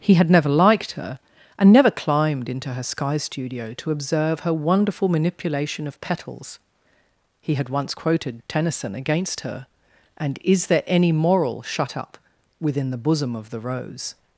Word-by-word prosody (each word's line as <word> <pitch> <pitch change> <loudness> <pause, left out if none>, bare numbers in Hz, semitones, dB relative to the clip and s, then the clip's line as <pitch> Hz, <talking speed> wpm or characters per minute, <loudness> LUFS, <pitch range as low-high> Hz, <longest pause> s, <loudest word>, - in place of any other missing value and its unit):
He 205 -2 +7
had 180 -1 +4
never 170 -5 +6
liked 200 +8 +5
her 130 - -10 0.4
and 200 0 +10
never 245 0 +9
climbed 150 -6 -1
into 130 +1 -6
her 125 - -6
sky 140 +3 -3
studio 125 -5 -7
to 155 - -6
observe 155 +2 -1
her 165 +2 -1
wonderful 190 +5 +1
manipulation 160 -3 -2
of 140 - -11
petals. - - -8 0.8
He 155 - -3
had 140 -2 -3
once 140 +1 -3
quoted 145 -8 -3
Tennyson 155 -1 -3
against 155 +8 -2
her: 130 +1 -10 0.5
"And 140 -3 -5
is 185 0 +3
there 165 -3 +2
any 175 -1 +4
moral 165 +3 +1
shut - - -4
up - - -10 0.4
Within 145 -4 -2
the 125 - -5
bosom 145 -1 -1
of 110 -1 -12
the 115 - -8
rose?" 125 +2 -8
150 Hz, 165 wpm, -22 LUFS, 135-170 Hz, 0.8 s, and